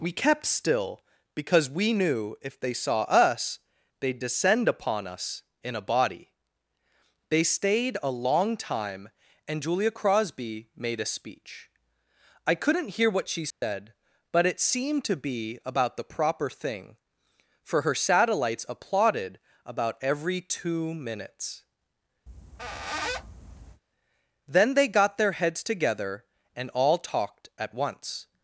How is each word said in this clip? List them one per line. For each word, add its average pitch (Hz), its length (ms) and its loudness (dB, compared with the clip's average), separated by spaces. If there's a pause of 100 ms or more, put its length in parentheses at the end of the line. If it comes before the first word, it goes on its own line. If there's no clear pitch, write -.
We 170 100 -4
kept 302 360 0
still 107 540 0 (340)
because 151 340 4
we 202 240 0
knew 127 480 0
if - 180 -10
they 127 140 -2
saw 113 300 0
us 156 560 4 (400)
they'd 131 200 -2
descend 185 520 2
upon 107 360 -2
us - 380 -10 (180)
in 123 140 -6
a 107 60 -4
body. 110 500 0 (960)
They 160 160 4
stayed 214 580 0
a 139 80 -2
long 139 460 2
time 104 540 -6 (360)
and 156 160 -4
Julia 185 300 0
Crosby 143 840 0
made 117 280 -4
a 107 40 -2
speech. - 640 -12 (760)
I 170 80 4
couldn't 302 400 0
hear 226 140 4
what 190 180 0
she - 160 -6
said, 107 480 -6 (400)
but 175 140 4
it 180 160 0
seemed 277 420 0
to 185 140 0
be 120 480 -4
about 127 320 0
the 117 80 -6
proper 151 440 -2
thing, 107 460 -8 (680)
for 151 200 0
her 135 140 0
satellites 175 760 2
applauded 123 680 0 (280)
about 117 360 -4
every 147 380 -2
two 165 540 -4
minutes. 113 720 -10 (2750)
Then 196 260 4
they 277 140 4
got 202 300 2
their 208 140 2
heads 170 300 -2
together 107 640 -2 (320)
and 127 140 -8
all 139 280 4
talked - 500 -4 (100)
at 110 180 -8
once. - 500 -6 (180)